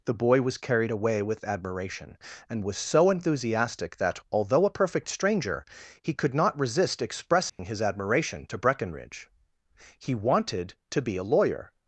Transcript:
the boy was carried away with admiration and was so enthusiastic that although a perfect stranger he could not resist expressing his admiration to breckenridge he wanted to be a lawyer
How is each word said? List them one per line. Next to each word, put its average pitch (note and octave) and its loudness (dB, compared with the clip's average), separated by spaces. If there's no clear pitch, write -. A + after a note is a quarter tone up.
the B2+ -2
boy A#2+ 4
was B2+ -2
carried A2+ 0
away G#2+ 0
with G#2+ -4
admiration F#2 -6
and A2+ -4
was G2 -4
so E3+ 4
enthusiastic A#2+ 0
that F2+ 0
although G#2+ 4
a G3+ 2
perfect - -2
stranger F3 -2
he D#3 -2
could C3+ -2
not D#3+ 2
resist C3+ 0
expressing - -2
his G#2 -4
admiration G2+ 0
to A2 -8
breckenridge E2+ -4
he C3 -4
wanted A2 0
to D3+ 2
be A2+ -2
a F#2 -2
lawyer B2 2